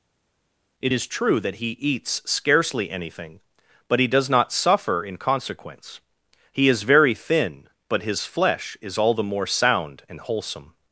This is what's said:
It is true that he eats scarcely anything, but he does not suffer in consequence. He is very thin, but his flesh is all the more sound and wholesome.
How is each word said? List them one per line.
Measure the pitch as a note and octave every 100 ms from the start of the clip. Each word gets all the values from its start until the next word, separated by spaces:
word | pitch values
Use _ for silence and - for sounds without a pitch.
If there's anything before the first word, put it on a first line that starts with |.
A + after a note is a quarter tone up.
| _ _ _ _ _ _ _ _
It | C3
is | B2+ -
true | - A#3+ C3
that | G2 G2+
he | A#2 A2
eats | C#3+ B2 - -
scarcely | - - - D3+ D#3+ B2+ G2
anything, | F#2+ E2+ - D#2+ D#2+ _ _ _ _ _
but | B2
he | B2+
does | C3 C3+
not | B2+ -
suffer | - F3 G3+ - F2
in | G2+ F2+
consequence. | - C3+ - F#2 - C2+ - - _ _ _ _ _
He | - C3+
is | A#2
very | G#2 D3 D3
thin, | G#2+ - D#3+ G2+ C#2 - _ _
but | G#2+
his | G#2+ G2
flesh | - - F3+ F2+ - -
is | G#2 F#2+
all | A2
the | A2+
more | G2+ G2+ F#2
sound | - B2 G#2 D2+ C2+ _
and | E2+
wholesome. | - A2 - D#2 C#2+ _ _